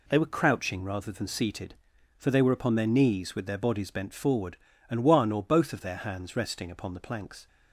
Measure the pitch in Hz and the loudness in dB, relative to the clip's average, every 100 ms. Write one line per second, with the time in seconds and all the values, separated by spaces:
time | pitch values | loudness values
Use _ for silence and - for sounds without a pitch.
0 | _ 147 160 - 160 120 - 95 95 101 | _ 2 2 2 2 2 -2 -6 -6 -6
1 | 107 98 98 - 110 - 92 - _ _ | -6 -8 -8 -2 -4 -4 -14 -16 _ _
2 | _ _ 147 135 127 123 127 113 110 123 | _ _ 0 4 4 2 2 2 4 4
3 | 135 98 90 - 95 101 120 104 95 101 | 4 2 -4 -8 -6 -2 -2 -2 -4 -6
4 | 98 - 143 123 90 - _ _ _ 117 | -8 -4 0 0 -4 -12 _ _ _ 0
5 | 131 160 110 104 101 160 156 104 95 90 | 6 6 4 0 2 2 2 -6 -8 -8
6 | 110 92 90 123 107 - 87 87 98 90 | -8 -8 -6 -6 -6 -8 -10 -8 -10 -10
7 | - 117 92 - - _ _ | -10 -10 -10 -16 -20 _ _